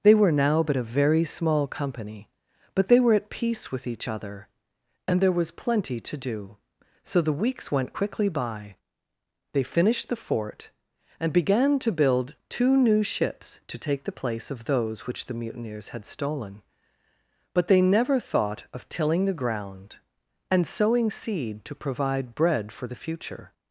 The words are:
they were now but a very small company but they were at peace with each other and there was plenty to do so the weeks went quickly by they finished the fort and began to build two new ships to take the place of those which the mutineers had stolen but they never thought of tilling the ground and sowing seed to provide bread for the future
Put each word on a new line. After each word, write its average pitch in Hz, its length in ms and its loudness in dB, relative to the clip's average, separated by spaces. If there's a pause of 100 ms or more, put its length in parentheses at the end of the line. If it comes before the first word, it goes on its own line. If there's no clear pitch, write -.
they 208 120 10
were 208 160 4
now 147 320 4
but 151 120 0
a 127 80 0
very 143 400 2
small 156 440 0
company 113 640 -8 (440)
but 190 140 2
they 240 120 8
were 240 140 4
at 202 160 0
peace - 420 -4
with 127 140 -6
each 120 240 -6
other 104 400 -8 (600)
and 185 120 2
there 185 120 4
was 170 200 0
plenty 202 480 -2
to - 180 -8
do 107 380 -6 (480)
so - 180 0
the 151 120 0
weeks 220 380 -2
went 131 220 -2
quickly 202 380 -2
by 113 460 -6 (800)
they 139 100 2
finished 185 460 0
the 254 60 -2
fort - 560 -6 (480)
and 165 140 -2
began 240 460 2
to 240 120 -2
build 131 440 0 (120)
two 262 300 2
new 220 240 4
ships - 580 -4 (100)
to 120 100 -10
take 143 240 -2
the - 80 -4
place 113 400 -6
of 117 140 -8
those 113 420 -2
which - 180 -6
the - 80 -8
mutineers 113 560 -8
had 110 160 -10
stolen 123 560 -6 (920)
but 175 120 2
they 185 140 6
never 233 380 4
thought 107 520 -2
of - 160 -12
tilling 165 380 0
the 196 80 0
ground 107 640 -6 (540)
and 180 160 4
sowing 226 420 2
seed 123 560 -4
to - 100 -10
provide 135 600 -2
bread 139 360 0
for - 160 -8
the 120 80 -8
future 101 560 -10 (200)